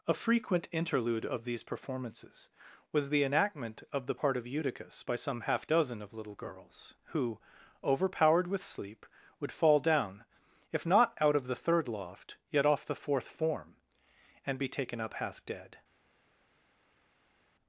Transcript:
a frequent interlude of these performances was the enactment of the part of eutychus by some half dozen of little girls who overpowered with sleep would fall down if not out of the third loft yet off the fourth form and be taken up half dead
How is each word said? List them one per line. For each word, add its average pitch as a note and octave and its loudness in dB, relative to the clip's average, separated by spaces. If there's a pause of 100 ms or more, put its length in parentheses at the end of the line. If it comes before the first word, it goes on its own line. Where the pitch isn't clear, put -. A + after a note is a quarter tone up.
a E3 2
frequent A3+ 2
interlude A#2+ 0
of A#2 -4
these A#2+ -4
performances - -8 (420)
was C#3+ 0
the C#3+ 4
enactment C#3 0 (100)
of C3 -2
the B2+ 0
part C3+ 2
of A#2 -4
eutychus C#3 -4
by B2 -4
some A#2+ -4
half B2+ 0
dozen B2+ 2
of G2+ -14
little G#2+ -10
girls - -14 (120)
who A#2+ -2 (440)
overpowered E3 4
with F#3 -4
sleep - -8 (320)
would C#3+ -6
fall D3+ 6
down C3 0 (480)
if D#3 -4
not G3 4
out D3 6
of B2+ 0
the B2+ 0
third E3+ 2
loft G2 -8 (140)
yet C#3+ 4
off D3 4
the C#3+ -4
fourth - -2
form A2 -4 (680)
and C3 -4
be C3+ -2
taken B2 -4
up A2+ -6
half G#2 -6
dead F#2 -10 (1900)